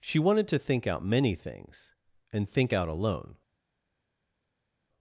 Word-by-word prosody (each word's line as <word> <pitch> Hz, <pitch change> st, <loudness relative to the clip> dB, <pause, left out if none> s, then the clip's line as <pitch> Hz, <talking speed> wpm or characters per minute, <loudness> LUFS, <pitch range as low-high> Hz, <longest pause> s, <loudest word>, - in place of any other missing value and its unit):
She 160 Hz, -, 0 dB
wanted 205 Hz, +5 st, +4 dB
to 150 Hz, -6 st, +2 dB
think 130 Hz, -4 st, -1 dB
out -, -, -2 dB
many 120 Hz, 0 st, +3 dB
things -, -, -15 dB, 0.4 s
and 105 Hz, -2 st, -2 dB
think 125 Hz, +1 st, +2 dB
out 95 Hz, -4 st, +1 dB
alone. 90 Hz, +4 st, -4 dB
120 Hz, 130 wpm, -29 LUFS, 100-145 Hz, 0.4 s, wanted